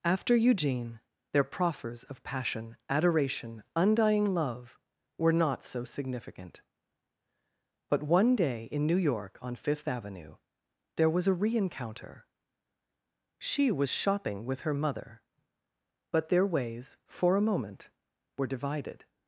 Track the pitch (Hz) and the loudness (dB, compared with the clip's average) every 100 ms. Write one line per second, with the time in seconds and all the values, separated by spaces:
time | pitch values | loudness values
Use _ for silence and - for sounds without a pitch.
0 | 165 185 - 240 233 226 147 123 117 113 | 2 0 4 4 4 4 0 -2 -6 -10
1 | _ _ _ 147 135 - 175 - 120 117 | _ _ _ 0 0 0 -2 -2 -10 -10
2 | - 123 - 131 117 113 113 117 - 143 | -14 -12 -8 -6 -4 -6 -10 -14 -2 2
3 | 175 160 135 - 113 113 _ 165 196 220 | 4 4 0 -2 -10 -12 _ 2 4 4
4 | 214 208 208 180 143 120 123 - _ _ | 4 4 2 2 0 -4 -12 -20 _ _
5 | _ - 165 165 160 123 - 127 123 - | _ 2 4 4 2 0 -4 -8 -6 -6
6 | 131 123 - - 90 - _ _ _ _ | -6 -6 -8 -14 -14 -16 _ _ _ _
7 | _ _ _ _ _ _ _ _ _ 139 | _ _ _ _ _ _ _ _ _ -4
8 | 147 175 233 247 151 117 113 143 151 180 | 2 2 4 2 0 -2 -6 -2 0 2
9 | 170 113 101 - 127 123 - 147 - 123 | 2 0 -6 -10 -10 -6 -4 -4 -4 -6
10 | 104 95 78 - _ _ _ _ _ - | -6 -10 -12 -18 _ _ _ _ _ 0
11 | 160 170 175 180 214 233 190 - 117 110 | 2 4 0 2 0 0 -2 -4 -8 -8
12 | - 110 _ _ _ _ _ _ _ _ | -14 -16 _ _ _ _ _ _ _ _
13 | _ _ _ _ - - 277 147 139 - | _ _ _ _ -6 2 2 2 0 0
14 | - 202 120 101 117 131 156 143 147 110 | 0 0 -2 -4 -4 -4 -2 0 -2 -2
15 | - 110 _ _ _ _ _ _ _ _ | -10 -20 _ _ _ _ _ _ _ _
16 | _ 160 156 180 196 165 120 117 127 - | _ -2 2 2 4 0 -2 -8 -12 -20
17 | _ - 175 196 214 180 104 98 - _ | _ 0 4 4 2 0 -2 -10 -18 _
18 | _ _ _ - 131 127 139 147 - - | _ _ _ -4 -2 -2 -2 -4 -6 -12
19 | - _ | -20 _